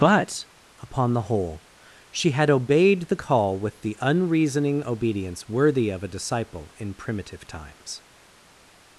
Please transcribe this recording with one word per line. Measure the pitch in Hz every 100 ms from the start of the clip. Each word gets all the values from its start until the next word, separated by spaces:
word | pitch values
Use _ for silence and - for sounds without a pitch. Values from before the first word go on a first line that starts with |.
But, | 160 202 - - - - - -
upon | - - 123
the | 120
whole, | 104 110 87 78 - - - - -
she | - 175
had | 131 151
obeyed | 135 123 147 190 196
the | 170
call | 185 - 131 101 95
with | 104 -
the | 110 104
unreasoning | 127 165 180 160 156 139 143 143 120
obedience | 117 113 101 95 87 -
worthy | 113 147 131 107
of | 92
a | 92
disciple | 92 - 120 113 87 78 -
in | 104
primitive | 95 - 104 - 95
times. | - 82 71 - - - - - _ _ _ - - _ _